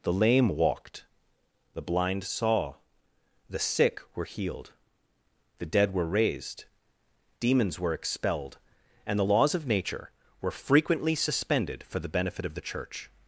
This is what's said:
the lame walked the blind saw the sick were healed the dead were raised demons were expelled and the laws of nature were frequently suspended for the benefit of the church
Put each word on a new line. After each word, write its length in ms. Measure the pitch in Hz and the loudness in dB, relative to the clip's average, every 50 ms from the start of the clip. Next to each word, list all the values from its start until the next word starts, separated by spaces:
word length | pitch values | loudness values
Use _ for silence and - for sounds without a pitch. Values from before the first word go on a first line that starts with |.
| - | 0
the 100 | 92 87 | 0 2
lame 360 | 95 107 113 123 131 127 104 | 4 4 6 6 6 4 4
walked 560 | 78 76 82 76 - - _ - - - - _ _ _ _ _ _ _ _ _ _ _ _ _ _ | 4 4 2 2 2 -2 _ -18 -18 -18 -20 _ _ _ _ _ _ _ _ _ _ _ _ _ _
the 80 | 82 | -10
blind 420 | 78 82 87 90 90 92 95 98 92 | -4 0 0 2 2 0 -2 -4 -4
saw 520 | - - - 113 110 113 104 80 69 - _ _ _ _ _ _ _ _ _ _ _ _ _ _ _ | -6 -6 -2 0 2 2 2 0 -2 -8 _ _ _ _ _ _ _ _ _ _ _ _ _ _ _
the 100 | 90 - | -6 -4
sick 400 | - - - - 147 113 - - - _ _ | -4 -2 2 2 2 2 2 -4 -20 _ _
were 100 | 87 85 | -8 -8
healed 460 | - - - 98 87 67 67 71 - _ _ _ _ _ _ _ _ _ _ _ _ _ _ _ _ _ _ | -6 -6 -6 -6 -6 -6 -8 -12 -18 _ _ _ _ _ _ _ _ _ _ _ _ _ _ _ _ _ _
the 60 | 87 | -10
dead 280 | 80 101 101 101 98 92 | 0 2 2 2 4 2
were 140 | 92 85 | -2 0
raised 580 | 82 87 104 113 98 76 65 - - - - - _ _ _ _ _ _ _ _ _ _ _ _ _ _ _ | 0 2 2 2 2 0 -4 -8 -12 -14 -14 -18 _ _ _ _ _ _ _ _ _ _ _ _ _ _ _
demons 400 | 117 120 131 131 110 92 76 90 | 0 2 4 4 2 0 -2 -2
were 140 | 90 85 80 | -2 -2 -2
expelled 640 | - - - - - - 98 85 76 69 67 - - _ _ _ _ _ _ _ _ _ | -2 -4 -8 -6 -2 -2 -2 -2 -2 -6 -10 -14 -18 _ _ _ _ _ _ _ _ _
and 140 | 107 104 104 | -2 0 0
the 60 | 98 | 2
laws 300 | 98 101 110 131 151 - | 4 4 4 4 4 2
of 140 | 170 156 | -2 -2
nature 440 | 131 110 98 87 - - - - - _ _ _ _ _ _ | 0 0 0 0 -4 -8 -8 -10 -14 _ _ _ _ _ _
were 100 | - 92 | -6 -4
frequently 640 | - - - - 135 151 156 - 170 147 - 160 160 | -4 -6 0 4 4 4 6 4 -2 0 0 -2 -2
suspended 680 | - - - 143 - - - 147 131 98 71 65 65 - | -2 -2 -4 -4 -6 -2 0 0 0 0 -2 -6 -10 -12
for 160 | - - 92 | -6 -6 -6
the 80 | 78 | -6
benefit 380 | 80 80 90 90 92 - - 87 | -2 -2 -2 -2 -2 -4 -4 -6
of 100 | 82 80 | -6 -6
the 60 | 82 | -6
church 480 | - - - 76 67 - - - - - _ _ _ | -10 -8 -8 -8 -10 -10 -12 -16 -16 -16 _ _ _